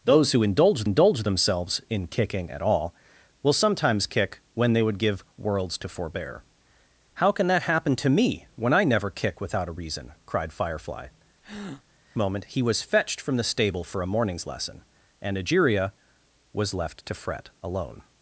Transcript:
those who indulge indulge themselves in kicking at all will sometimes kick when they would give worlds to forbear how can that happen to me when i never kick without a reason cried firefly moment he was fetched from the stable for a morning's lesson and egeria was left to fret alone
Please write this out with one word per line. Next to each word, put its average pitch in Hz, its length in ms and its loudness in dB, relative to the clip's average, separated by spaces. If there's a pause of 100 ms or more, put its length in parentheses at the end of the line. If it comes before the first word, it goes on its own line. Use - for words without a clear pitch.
those 139 280 6
who 117 120 4
indulge 117 420 4
indulge 120 400 4
themselves 90 640 -2
in 98 180 -2
kicking 95 420 -2
at 69 120 -10
all 85 320 0 (480)
will 143 120 4
sometimes 151 520 2
kick - 340 -2 (140)
when 117 200 2
they 113 80 4
would 107 160 0
give 101 260 0 (140)
worlds 98 400 -4
to 98 100 -10
forbear 82 560 -8 (720)
how 196 160 4
can 190 160 0
that 180 160 2
happen 160 340 0
to 135 120 0
me 185 360 2 (100)
when 120 180 0
i 196 100 4
never 104 260 2
kick - 320 -4
without 92 260 -4
a 85 100 -10
reason 78 380 -10 (140)
cried 82 260 -4
firefly 82 540 -6 (1080)
moment 98 300 -2
he - 160 -4
was 117 200 0
fetched - 380 -2
from 135 160 -2
the 120 80 0
stable 92 400 -2
for 95 180 -6
a 92 100 -4
morning's 101 340 -2
lesson 73 380 -12 (380)
and 98 140 -4
egeria 104 560 2 (640)
was 104 200 -2
left 85 320 -6
to - 80 -8
fret - 360 -8 (120)
alone 87 400 -8 (200)